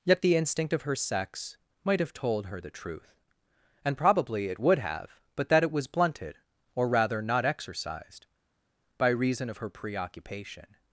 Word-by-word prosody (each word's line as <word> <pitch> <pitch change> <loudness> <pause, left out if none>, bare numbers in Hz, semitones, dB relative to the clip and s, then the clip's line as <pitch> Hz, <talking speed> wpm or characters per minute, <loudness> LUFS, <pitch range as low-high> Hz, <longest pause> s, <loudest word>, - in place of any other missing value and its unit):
Yet 185 0 +5
the 180 -2 +6
instinct 160 0 0
of 160 - 0
her 140 0 -1
sex - - -3 0.3
might 195 0 +2
have 170 - -2
told 110 -6 -2
her 95 0 -9
the - - -13
truth, - - -12 0.7
and 140 -1 0
probably 130 - +3
it 90 +1 -6
would 180 +10 +5
have - - -6 0.2
but 140 -2 -3
that 160 0 +8
it 165 - +1
was 145 -4 -2
blunted, 170 +1 0 0.4
or 125 0 +1
rather 110 -2 +3
not 120 +3 +1
exercised, - - -5 0.7
by 125 - +4
reason 125 0 +1
of 110 - -9
her 110 -3 -7
preoccupation. 100 -1 -9
130 Hz, 170 wpm, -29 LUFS, 110-160 Hz, 0.7 s, that